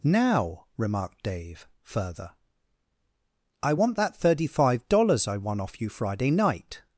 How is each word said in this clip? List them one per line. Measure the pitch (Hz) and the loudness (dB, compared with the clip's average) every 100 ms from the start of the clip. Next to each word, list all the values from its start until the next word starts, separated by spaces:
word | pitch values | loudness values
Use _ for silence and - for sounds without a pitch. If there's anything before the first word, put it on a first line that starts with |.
"Now," | 143 208 254 185 87 87 _ - | 2 2 4 2 0 -8 _ -4
remarked | 107 104 92 _ | -2 -2 -4 _
Dave, | 107 90 85 82 - _ | -8 -6 -10 -16 -20 _
further, | - - 92 85 87 _ _ _ _ _ _ _ _ _ _ _ _ _ | -8 -6 -6 -8 -16 _ _ _ _ _ _ _ _ _ _ _ _ _
"I | 139 | -2
want | 151 233 214 | 2 0 2
that | 208 | -2
thirty | - 170 156 160 | 2 2 2 -2
five | - 135 123 _ | 2 2 2 _
dollars | 208 226 127 107 | 2 4 2 0
I | 101 | -4
won | 101 101 | -4 -4
off | 95 - | -6 -6
you | 107 | -8
Friday | - 104 101 131 | -4 -6 -2 0
night." | 170 208 90 - - _ | 2 2 -2 -12 -20 _